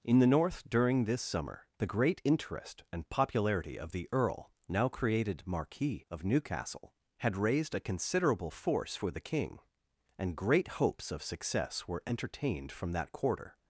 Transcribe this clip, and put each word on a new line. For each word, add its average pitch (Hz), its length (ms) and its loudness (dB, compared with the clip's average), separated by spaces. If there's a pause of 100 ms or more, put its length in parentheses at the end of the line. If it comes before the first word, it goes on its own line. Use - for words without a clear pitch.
In 120 140 6
the 127 80 10
north, 156 420 4
during 123 380 4
this 117 160 -2
summer, 71 460 -4 (100)
the 107 80 0
great 120 400 0
interest - 640 0
and 85 200 -6
popularity 104 680 0
of 80 140 -8
the 87 220 -4
earl, 123 360 0 (160)
now 104 220 2
created 110 580 0
marquis 90 640 -4
of 82 140 -6
Newcastle, - 720 -2 (240)
had 107 180 -2
raised 123 380 0
a - 80 -2
considerable 104 680 0
force - 480 -2
for 95 160 -2
the - 120 -8
king; - 380 -4 (580)
and 90 180 -2
great 123 320 2
hopes - 440 -2
of 80 100 -6
success - 680 -4
were 87 180 -4
entertained 120 680 -4
from 87 180 -4
that 85 220 -2
quarter. - 420 -2 (140)